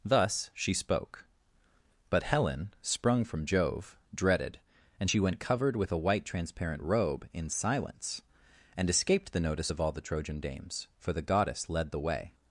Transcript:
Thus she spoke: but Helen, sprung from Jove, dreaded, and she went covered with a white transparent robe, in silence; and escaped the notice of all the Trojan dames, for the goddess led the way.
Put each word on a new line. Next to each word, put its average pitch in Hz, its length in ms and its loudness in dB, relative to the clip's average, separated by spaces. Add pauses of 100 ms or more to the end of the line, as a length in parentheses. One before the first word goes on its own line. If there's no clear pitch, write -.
Thus 104 520 4
she - 180 -2
spoke: - 540 -2 (800)
but 90 140 4
Helen, 92 580 0
sprung - 420 0
from 78 220 -4
Jove, 87 540 0 (160)
dreaded, 92 440 2 (400)
and 95 120 0
she 110 100 2
went 95 220 2
covered 127 340 0
with 98 160 0
a 87 60 2
white 95 260 2
transparent 85 580 -4
robe, 82 520 0
in 80 160 -6
silence; - 720 -4 (560)
and 90 120 0
escaped - 440 2
the 87 100 0
notice 80 300 -2
of 82 100 -4
all 78 120 2
the 80 100 -10
Trojan 76 360 -4
dames, - 480 -10 (120)
for - 140 -4
the 80 100 -2
goddess 95 480 0
led 82 220 -2
the 76 60 -4
way. 71 360 -4 (160)